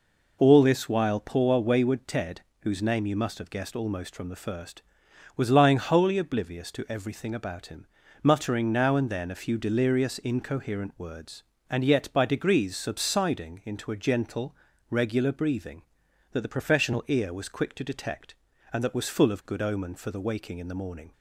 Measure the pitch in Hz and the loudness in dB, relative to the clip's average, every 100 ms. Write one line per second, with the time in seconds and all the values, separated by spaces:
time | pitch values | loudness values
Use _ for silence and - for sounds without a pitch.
0 | _ _ _ _ 135 147 131 127 - 113 | _ _ _ _ 10 10 10 2 0 0
1 | 110 104 - 135 127 127 110 123 123 131 | 2 0 -2 0 2 2 4 2 2 0
2 | - 127 85 90 _ _ 107 95 110 117 | -2 -4 -4 -10 _ _ -6 -2 0 0
3 | 104 101 110 - 87 98 92 120 113 95 | -2 -2 -4 -6 -10 -10 -8 -6 -6 -6
4 | 90 - 90 90 - 87 85 - _ _ | -8 -10 -12 -10 -10 -10 -12 -20 _ _
5 | _ - - - 120 139 143 135 - 165 | _ -20 -14 -4 4 6 6 4 4 2
6 | 190 196 170 123 85 85 87 - 117 110 | 4 0 -2 -4 -4 -10 -12 -12 -8 -8
7 | 104 - 113 113 101 87 - 78 - _ | -8 -8 -8 -6 -8 -10 -14 -18 -20 _
8 | _ - 143 151 - 120 113 117 131 139 | _ 2 4 4 2 0 2 4 4 2
9 | 131 95 87 92 - 113 110 113 127 127 | 0 -4 -6 -8 -4 -2 0 2 2 2
10 | 131 - 127 123 - 135 - 101 101 - | 0 -4 -4 -4 -2 -6 -4 -6 -6 -10
11 | 85 80 78 - _ _ _ 131 131 143 | -12 -12 -16 -20 _ _ _ -2 2 2
12 | - 139 123 135 180 180 95 90 - 113 | 2 0 2 0 2 2 0 -6 -8 -4
13 | - 202 185 107 80 90 - 104 - 104 | -2 0 0 -2 -6 -12 -10 -10 -8 -4
14 | 135 120 107 117 131 _ _ _ _ 117 | 0 0 -2 -6 -8 _ _ _ _ -2
15 | 120 120 131 139 156 123 76 76 _ _ | 0 2 0 0 -2 -2 -6 -18 _ _
16 | _ _ _ 131 110 135 - 151 - 120 | _ _ _ -6 -4 -6 2 2 2 -2
17 | - 135 95 90 - - 151 - 135 135 | 0 -2 -2 -6 -10 -6 -6 -6 -10 -8
18 | - - - - _ _ _ 117 120 123 | -8 -10 -14 -20 _ _ _ -4 -2 -4
19 | - - 139 98 - 98 107 104 90 90 | -4 4 4 2 -6 -4 -2 -2 -6 -8
20 | - 98 101 107 - 87 87 92 95 82 | -8 -6 -6 -6 -8 -10 -8 -6 -6 -10
21 | 76 _ | -16 _